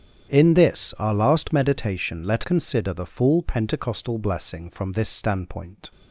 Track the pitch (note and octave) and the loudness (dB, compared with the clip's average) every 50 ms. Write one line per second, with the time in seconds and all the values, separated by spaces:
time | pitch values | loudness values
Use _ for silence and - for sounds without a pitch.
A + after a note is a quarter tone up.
0 | - - - - - - C3+ C#3+ D#3 E3+ E3 F3 E3+ A2+ - - - - - - | -20 -20 -20 -20 -10 2 4 6 6 8 8 6 6 4 4 -2 -6 -6 -6 -4
1 | - A2 G#2+ G2+ G#2+ B2 D#3 D#3+ - - D#3 C#3+ C3 C#3 C3+ - - A2 F#2+ F2+ | -2 0 0 2 4 4 2 2 0 0 0 0 2 2 0 0 -2 -4 -4 -4
2 | - - F2+ E2 E2 F#2+ A2 A#2+ - - F3+ E3+ - - - A#2 F2+ F#2+ E2 E2 | -6 -6 -6 -6 -4 -2 -2 -2 0 0 0 0 0 0 -2 -2 -2 -2 -4 -6
3 | F2 - - - B2 C3+ D#3 F3 E3+ - - A#2+ A2 G#2+ - C#3 - A#2+ G#2+ - | -8 -10 -2 0 2 4 4 2 0 0 -2 -2 -2 -2 -4 -4 -4 -6 -6 -4
4 | - B2 A#2 A2+ G#2 G#2 F2+ E2+ - - - E2+ E2+ E2+ - - G2+ F#2+ F2+ G#2+ | -4 -4 -6 -2 -2 -2 -2 -2 -4 -6 -8 -8 -12 -14 -8 -8 -8 -4 -2 -2
5 | G#2+ - - - - A2 G2 F#2+ F2+ - - F2+ E2+ F2 G2 _ - - _ _ | -2 0 -2 -2 -2 -2 -2 -2 -4 -6 -8 -10 -10 -12 -16 _ -20 -20 _ _
6 | - - | -20 -20